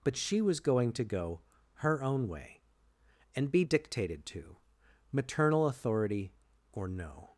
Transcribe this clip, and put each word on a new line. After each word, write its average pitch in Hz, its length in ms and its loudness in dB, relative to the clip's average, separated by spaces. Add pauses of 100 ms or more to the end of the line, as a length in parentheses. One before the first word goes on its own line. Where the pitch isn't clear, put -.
But 131 140 0
she 208 240 0
was 190 180 2
going 123 340 2
to 123 100 -4
go 87 380 -4 (340)
her 151 280 0
own 135 240 0
way 78 340 -10 (760)
and 135 160 0
be 180 120 6
dictated 101 640 0
to, - 300 -14 (540)
maternal 151 560 2
authority 107 640 0 (400)
or 98 160 -6
no. 87 400 -8 (100)